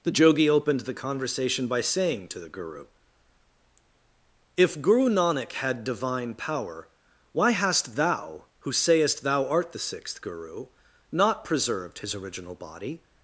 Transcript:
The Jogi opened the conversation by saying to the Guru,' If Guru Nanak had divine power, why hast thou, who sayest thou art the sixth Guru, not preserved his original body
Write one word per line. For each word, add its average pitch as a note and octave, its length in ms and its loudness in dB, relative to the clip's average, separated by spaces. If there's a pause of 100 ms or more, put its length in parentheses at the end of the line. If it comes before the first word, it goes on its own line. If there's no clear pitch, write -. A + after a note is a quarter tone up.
The E3+ 80 0
Jogi D3+ 380 6
opened D3 320 2
the B2+ 140 -6
conversation C3 720 -4
by A#2+ 140 0
saying B2+ 480 -2
to - 100 -10
the E2 100 -14
Guru,' D#2 360 -10 (1700)
If F3+ 240 4
Guru A#3+ 280 6
Nanak E3+ 440 2
had B2+ 300 -4
divine B2 500 -4
power, G#2 540 -8 (460)
why G#3 180 4
hast F3+ 440 0
thou, C3+ 500 -2 (140)
who C#3+ 120 -6
sayest D#3+ 500 2
thou C#3 260 0
art E3+ 280 0
the B2 60 -12
sixth - 420 -10
Guru, E2+ 460 -10 (440)
not G3+ 320 2
preserved A2 560 -2
his G#2 160 -8
original F#2 400 -10
body F2+ 460 -10 (220)